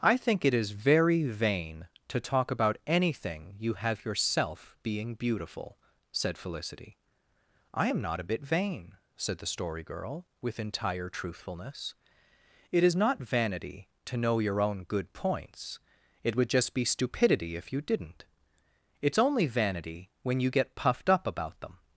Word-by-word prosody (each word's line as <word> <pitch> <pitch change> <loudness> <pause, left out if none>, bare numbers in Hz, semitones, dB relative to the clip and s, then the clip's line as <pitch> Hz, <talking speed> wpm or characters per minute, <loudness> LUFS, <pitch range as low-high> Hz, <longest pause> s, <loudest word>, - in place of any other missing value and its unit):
"I 230 - +8
think 230 -7 +1
it 140 -2 +5
is 110 -4 +2
very 160 +10 +6
vain 95 - -1 0.2
to - - -1
talk 130 -1 +1
about 110 -1 +2
anything 125 - 0
you 115 0 -1
have 110 +2 -2
yourself - - 0
being 110 +1 -4
beautiful," 115 -1 -4 0.3
said - - -1
Felicity. - - -9 0.7
"I - - +1
am - - +1
not 80 +2 -3
a 90 - -12
bit 110 - -1
vain," 165 - -1 0.2
said - - -2
the - - -8
Story 80 -2 -3
Girl, 135 - -8
with 120 -2 -5
entire 90 -4 -3
truthfulness. 90 - -8 0.8
"It 175 0 +5
is 180 -1 +7
not 210 +4 +4
vanity 110 -6 -2 0.2
to 125 - -4
know 115 -1 +2
your 105 -2 +1
own 105 -3 0
good 100 0 -4
points. - - -4 0.4
It 115 -1 0
would 125 -2 +3
just 130 0 +3
be 125 -1 +1
stupidity 125 - +3
if 85 +9 -9
you 140 - -1
didn't. 225 +8 -4 0.8
It's 145 +7 +2
only 240 - +5
vanity 95 - -2
when 130 0 0
you 130 0 +2
get 135 -1 +1
puffed 130 +7 +1
up 190 -1 +6
about - - -5
them. - - -13
115 Hz, 160 wpm, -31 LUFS, 95-140 Hz, 0.8 s, I